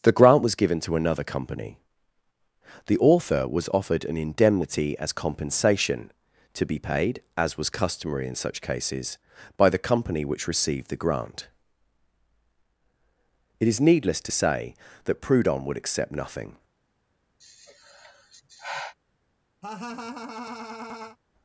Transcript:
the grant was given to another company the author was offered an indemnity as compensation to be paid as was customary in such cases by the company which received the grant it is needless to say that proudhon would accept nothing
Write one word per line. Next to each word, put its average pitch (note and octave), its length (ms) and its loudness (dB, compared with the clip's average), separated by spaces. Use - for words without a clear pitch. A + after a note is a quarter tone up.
the A#2 80 8
grant B2 320 8
was A2+ 140 0
given E2+ 260 2
to D#2+ 140 -2
another D#2+ 300 0
company A#1 520 -8
the G#2 100 4
author A#2+ 500 4
was D#2 260 -2
offered F2 300 0
an D#2+ 120 -4
indemnity D#2 840 2
as D2 140 -6
compensation D2+ 1000 0
to - 100 -2
be D#2 140 -4
paid D#2+ 420 -2
as D#2+ 220 -2
was D#2 100 -4
customary D2 600 -4
in B1 80 -8
such - 240 -6
cases C2 580 -6
by G2 120 6
the F#2 180 0
company G2+ 380 0
which C#2 220 -4
received C#2+ 440 -4
the D2 140 -8
grant C#2 440 -4
it A2+ 80 4
is A2+ 140 2
needless C#3 400 4
to - 120 -10
say C2 440 -2
that - 180 -2
proudhon F2+ 420 2
would C2+ 140 -6
accept - 340 -6
nothing B1+ 460 -10